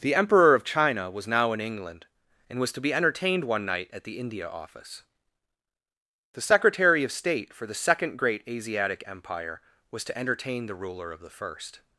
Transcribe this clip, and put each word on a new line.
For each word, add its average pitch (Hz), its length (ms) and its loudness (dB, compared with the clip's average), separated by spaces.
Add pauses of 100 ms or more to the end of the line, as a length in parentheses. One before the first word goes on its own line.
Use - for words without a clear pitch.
The 143 140 0
Emperor 185 400 8
of 117 80 2
China 120 480 0
was 101 160 -8
now 117 260 4
in 110 80 -4
England, 98 460 -8 (420)
and 123 100 -6
was 127 120 0
to 131 100 -10
be 139 100 0
entertained 170 520 0
one 107 240 -2
night 90 260 -4
at 101 100 -14
the 87 140 -10
India 107 320 -8
Office. - 540 -14 (1300)
The 123 80 -10
Secretary 190 640 6
of - 80 -2
State 156 420 -4
for 117 140 -12
the 104 80 -10
second 165 420 0
great 117 320 0
Asiatic 107 580 -4
Empire 85 540 -10 (320)
was 113 140 -10
to - 120 -10
entertain 123 500 -6
the 95 120 -10
ruler 90 320 -10
of 80 80 -14
the 85 160 -20
first. - 460 -14 (160)